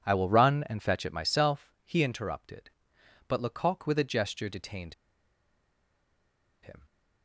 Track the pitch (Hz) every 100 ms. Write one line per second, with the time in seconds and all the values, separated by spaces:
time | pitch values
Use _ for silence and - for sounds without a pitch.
0 | - 98 92 110 135 143 147 107 - 92
1 | 78 80 78 - 151 143 _ _ _ 170
2 | 139 113 98 73 - - - _ _ _
3 | - _ _ 123 120 - 170 185 - 151
4 | 139 117 101 - 107 92 - 95 85 -
5 | _ _ _ _ _ _ _ _ _ _
6 | _ _ _ _ _ _ - - - _
7 | _ _